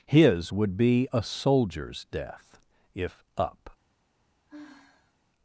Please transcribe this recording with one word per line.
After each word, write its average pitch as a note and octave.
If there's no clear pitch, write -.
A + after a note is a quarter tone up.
His A2+
would F#2+
be B2
a A#2
soldier's F2+
death, -
if F2
"up." -